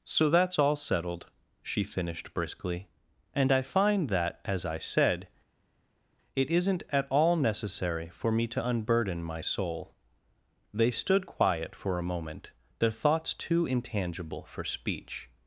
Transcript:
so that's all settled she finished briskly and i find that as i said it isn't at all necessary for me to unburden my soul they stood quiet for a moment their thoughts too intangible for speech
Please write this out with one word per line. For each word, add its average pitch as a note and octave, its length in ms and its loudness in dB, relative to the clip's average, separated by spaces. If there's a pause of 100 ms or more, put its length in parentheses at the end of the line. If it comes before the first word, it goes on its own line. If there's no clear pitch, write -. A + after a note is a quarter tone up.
so - 280 2
that's F3+ 260 4
all D3 180 4
settled F2 540 -2 (320)
she - 220 -2
finished E2+ 500 -4
briskly F2 540 -4 (480)
and C3+ 160 2
i C3 100 4
find G3 480 2
that F2 360 0
as F#2+ 200 -2
i E2 140 -4
said G2+ 480 0 (1080)
it C3+ 160 0
isn't F3+ 400 2
at C#3 180 0
all D#3+ 260 4
necessary F#2+ 720 0
for A2+ 220 -2
me A#2 180 2
to - 180 -2
unburden A2 560 0
my D#2+ 180 -4
soul E2+ 560 -4 (760)
they A2+ 180 4
stood F#3+ 380 0
quiet F2 480 -2
for F2+ 240 -2
a F2 120 -2
moment E2 420 -6 (260)
their A2+ 120 2
thoughts D#3 440 0
too E3+ 320 0
intangible F2 800 -2
for - 180 -8
speech - 640 -8 (180)